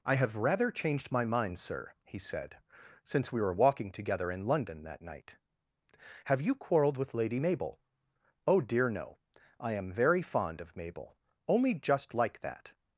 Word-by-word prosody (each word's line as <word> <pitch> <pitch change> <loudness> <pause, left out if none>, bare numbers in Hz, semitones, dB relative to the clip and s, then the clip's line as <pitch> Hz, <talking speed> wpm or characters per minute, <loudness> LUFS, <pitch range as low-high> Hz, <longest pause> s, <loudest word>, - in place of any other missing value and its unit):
"I 135 - +3
have 130 -4 +1
rather 195 - +2
changed 150 -9 -2
my 125 -2 +2
mind, 110 -6 -1
sir," - - -7
he - - -11
said, - - -8 0.4
"since 130 -4 -1
we 115 - -1
were 95 -3 +1
walking 115 0 +4
together 95 -3 -3
in 95 +2 -6
London 110 - -1
that 80 -1 -12
night." 80 -5 -15 0.9
"Have 135 -1 +3
you 265 - +2
quarrelled 150 - +3
with 135 -2 -4
Lady 115 +2 0
Mabel?" 175 +4 -1 0.7
"Oh 190 0 +7
dear 125 -2 +2
no. 100 - -8 0.4
I 115 -2 -4
am 95 -3 -5
very 175 - +5
fond 80 - -2
of 85 0 -14
Mabel; 85 -1 -11 0.3
only 235 +6 +4
just 140 -2 +1
like 115 -2 0
that." - - -10
120 Hz, 170 wpm, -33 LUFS, 95-145 Hz, 0.9 s, Oh